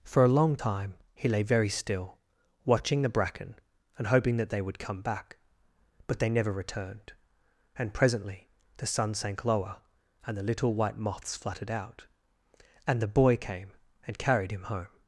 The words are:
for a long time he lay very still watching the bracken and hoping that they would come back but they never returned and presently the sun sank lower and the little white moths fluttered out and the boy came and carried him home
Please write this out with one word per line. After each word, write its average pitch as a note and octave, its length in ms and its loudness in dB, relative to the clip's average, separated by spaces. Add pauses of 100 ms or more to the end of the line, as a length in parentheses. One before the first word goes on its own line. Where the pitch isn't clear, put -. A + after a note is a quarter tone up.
for C3 220 6
a B2+ 120 6
long D#3 180 6
time G2 400 -4 (180)
he - 160 -2
lay G#2+ 140 2
very A2 260 2
still F#2 480 -6 (480)
watching C3+ 380 2
the C3 60 2
bracken - 460 -2 (420)
and A#2 100 -4
hoping B2 300 2
that A2 120 -2
they G2+ 120 -2
would G2 180 -6
come F#2+ 220 -8
back G#2 360 -8 (720)
but B2 120 -2
they A2+ 100 2
never A2+ 220 2
returned G2 640 -8 (640)
and A2+ 160 -4
presently G#2 560 0 (280)
the A2+ 100 -8
sun G#2+ 260 -2
sank G2+ 320 -6
lower G2 320 0 (480)
and A2 120 -6
the G2 60 -6
little A#2 320 0
white G#2+ 220 -2
moths G#2+ 380 -6
fluttered G2+ 360 -8
out A2+ 360 -10 (800)
and B2+ 140 0
the A2 60 0
boy B2+ 280 6
came F#2+ 360 -8 (340)
and - 120 -8
carried G2+ 340 0
him F#2+ 140 -8
home F#2 240 -8 (200)